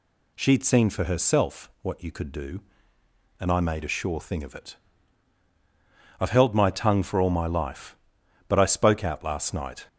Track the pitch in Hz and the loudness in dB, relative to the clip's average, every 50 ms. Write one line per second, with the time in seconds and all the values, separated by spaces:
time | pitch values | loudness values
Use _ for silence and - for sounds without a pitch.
0 | _ _ _ _ _ _ _ - - 135 135 127 - - - 120 113 101 - - | _ _ _ _ _ _ _ -2 2 2 2 2 2 2 4 4 4 4 2 -2
1 | 87 78 87 82 - - - 151 101 69 - - - - _ _ - 95 - - | -2 -2 -2 -2 0 2 2 2 2 0 -4 -16 -20 -20 _ _ -8 -8 -6 -6
2 | - 82 - - 90 71 71 78 69 69 82 101 - _ _ _ _ _ _ _ | -10 -12 -8 -8 -8 -8 -8 -10 -10 -8 -10 -12 -12 _ _ _ _ _ _ _
3 | _ _ _ _ _ _ _ _ - 87 90 90 87 85 80 80 76 73 - - | _ _ _ _ _ _ _ _ -2 0 0 2 2 0 -2 -4 -6 -6 -8 -6
4 | - 95 82 76 - - 95 80 73 67 - - _ - - _ _ _ _ _ | -4 -6 -6 -6 -6 -6 -6 -6 -6 -10 -14 -16 _ -18 -20 _ _ _ _ _
5 | _ _ _ _ _ _ _ _ _ _ _ _ _ _ _ _ _ _ _ _ | _ _ _ _ _ _ _ _ _ _ _ _ _ _ _ _ _ _ _ _
6 | _ - - _ 95 95 104 127 131 127 104 107 101 95 95 - - 110 101 101 | _ -20 -6 _ -4 2 4 4 4 4 4 4 2 2 2 2 2 2 2 2
7 | 92 - - 95 92 92 90 85 82 82 85 85 76 67 69 - - - - _ | 0 0 0 0 2 2 0 0 -2 0 -2 -2 -2 -4 -8 -14 -18 -20 -20 _
8 | _ _ _ _ _ _ _ _ _ _ 101 95 98 92 - - - 107 107 104 | _ _ _ _ _ _ _ _ _ _ 4 4 4 4 2 4 4 4 4 4
9 | - 85 73 - 80 78 76 73 - - - 80 69 65 64 - - _ _ | -2 -4 -4 -4 -6 -6 -6 -6 -6 -6 -6 -6 -6 -8 -10 -14 -18 _ _